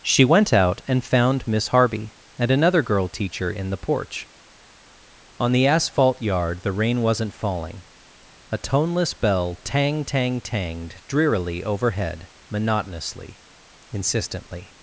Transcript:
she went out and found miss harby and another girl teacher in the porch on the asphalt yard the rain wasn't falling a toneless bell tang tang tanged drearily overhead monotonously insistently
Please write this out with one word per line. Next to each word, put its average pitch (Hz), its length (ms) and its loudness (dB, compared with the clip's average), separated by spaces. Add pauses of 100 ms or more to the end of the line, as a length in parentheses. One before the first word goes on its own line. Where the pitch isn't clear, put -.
she - 240 4
went 180 260 4
out 92 360 4
and 131 160 2
found 127 440 2
miss 107 220 0
harby 113 420 2 (280)
and 120 120 0
another 160 320 4
girl 98 260 0
teacher 92 420 -4
in 95 200 -6
the 98 60 -2
porch - 520 -6 (1120)
on 123 100 2
the 127 160 4
asphalt 139 540 2
yard 90 420 0
the 98 100 -2
rain 117 280 0
wasn't 113 320 0
falling 90 500 -6 (680)
a 110 60 -2
toneless 165 560 0
bell 90 500 0
tang 143 420 -2
tang 127 360 -2
tanged 85 680 -6
drearily 95 560 0
overhead 95 680 -2 (200)
monotonously 95 920 -4 (540)
insistently 95 880 -6